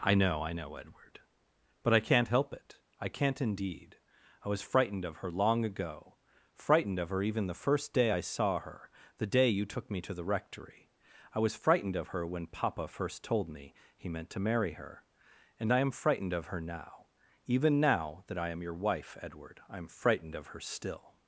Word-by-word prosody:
"I 100 +1 +6
know, 95 -5 +4
I 80 +1 -3
know, 80 -3 -7
Edward; - - -17 0.6
but 120 - +5
I 115 - +9
can't 120 +2 +5
help 125 +4 +2
it, - - -15 0.2
I - - -3
can't 140 -1 0
indeed; 100 - -4 0.4
I - - -6
was 100 -1 -1
frightened 100 -8 +2
of 85 -2 -7
her 95 - -5
long 105 +6 +3
ago; 85 -8 -6 0.4
frightened 100 -2 +3
of 85 0 -3
her 95 0 0
even 110 +1 0
the 90 - -3
first 145 - 0
day 120 -4 +5
I 90 -5 +2
saw - - 0
her, - - -15 0.3
the 110 - -2
day 130 +4 +6
you 100 -2 +1
took 100 - -7
me 95 -3 -2
to 100 - -7
the 85 - -7
Rectory. 100 +2 -5 0.4
I 110 - 0
was 110 -1 +2
frightened 130 - +3
of - - -4
her 85 -2 -3
when 85 -1 -5
papa - - -3
first - - -6
told - - 0
me 70 -2 -14 0.2
he - - -9
meant 80 0 -7
to - - -5
marry 110 +2 +1
her; - - -14 0.5
and 110 +2 +2
I 125 - +6
am 135 0 +2
frightened 120 -10 0
of 85 -2 -2
her 90 - -5
now; 85 0 -10 0.4
even 145 +4 +4
now 90 - +2
that 90 - -5
I 85 0 -2
am 85 +1 -7
your 85 -1 -6
wife, 105 +5 -2
Edward, - - -13
I'm - - -10
frightened 80 -1 +1
of - - -11
her - - -12
still." - - -7
100 Hz, 205 wpm, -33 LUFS, 85-115 Hz, 0.6 s, I